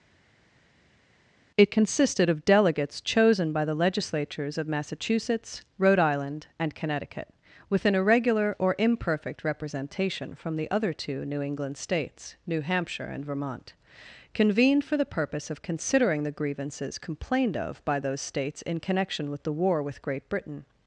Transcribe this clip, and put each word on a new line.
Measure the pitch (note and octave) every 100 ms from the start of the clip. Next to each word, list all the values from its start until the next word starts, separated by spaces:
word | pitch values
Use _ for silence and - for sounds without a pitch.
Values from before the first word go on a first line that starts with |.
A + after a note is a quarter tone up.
| _ _ _ _ _ _ _ _ _ _ _ _ _ _ _
It | - G#3
consisted | - G#3+ - C#4 - E3+
of | D#3
delegates | - G3+ G3 D3+ C#3+ -
chosen | - A3+ A3+ G3+ D#3+
by | D#3
the | D3+
Legislatures | D#3 F3+ G3 - D#3 D3 - C#3+ D3+
of | D#3
Massachusetts, | D3+ D3 D#3 - A3+ - A3+ - - - -
Rhode | F#3+ F#3+
Island, | D#3+ C#3+ C#3 D3+ - -
and | D#3+
Connecticut, | - D#3 D3 - - - _ _ - -
with | G3
an | G#3
irregular | F#3+ G3 A#3 A#3 G#3+ G#3 -
or | F#3 -
imperfect | A3+ A#3 - D#3 B2+ C#3+
representation | D#3+ D3+ D3+ C#3 C#3 - F#3+ - C3
from | - E3
the | D#3 D#3
other | G#3+ G#3
two | D3+ - C3+
New | C#3+ C#3+
England | C#3+ C#3+ C#3 C#3+
States, | - F3 - - - - -
New | D#3+
Hampshire | D3 F#3 E3 -
and | C3 C3
Vermont, | C#3+ C#3+ C#3 B2 - - _ - - - -
convened | - G#3+ G3+ C4 C#4+
for | - D4
the |
purpose | C#4 - D3 D3+ -
of | D3+
considering | - E3 - C4 A#3 D3+
the | D3
grievances | C#3+ D3 C#3+ C#3+ - C#3 -
complained | - D3+ - C4 B3
of | C3+ D#2+ -
by | - C#3+
those | C3+ C#3
States | - D#3 C#3 -
in | - E3
connection | - F#3 F#3+ - D3
with | C#3+
the | D#3
war | D3+ F#3 D#3+
with | C#3+ -
Great | - C#3 _
Britain. | G3+ - C#3+ C#3+ _